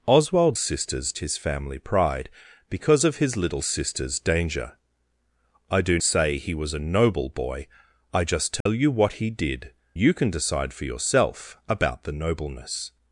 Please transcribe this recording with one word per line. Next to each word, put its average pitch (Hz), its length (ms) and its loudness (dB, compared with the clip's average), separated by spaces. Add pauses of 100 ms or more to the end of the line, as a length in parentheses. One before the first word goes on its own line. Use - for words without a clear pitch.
Oswald 156 500 4
sister's - 640 -4
his - 200 -6
family 69 420 -6
pride 78 500 0 (400)
because 147 340 2
of 156 140 2
his 131 180 0
little 78 260 -2
sister's - 580 -4
danger. 82 580 -2 (920)
I 95 120 2
do 90 200 2
say 78 360 2
he 82 160 -6
was 76 200 -4
a 76 140 -4
noble 90 400 2
boy 65 380 -6 (460)
I 92 120 4
just - 280 0
tell - 220 -2
you 139 160 2
what 107 240 2
he 113 160 -4
did, 73 420 -4 (260)
you 135 160 6
can 120 160 0
decide 69 440 -2
for - 100 -10
yourself - 720 0 (100)
about - 360 -2
the 78 80 -6
nobleness. 76 800 -6 (200)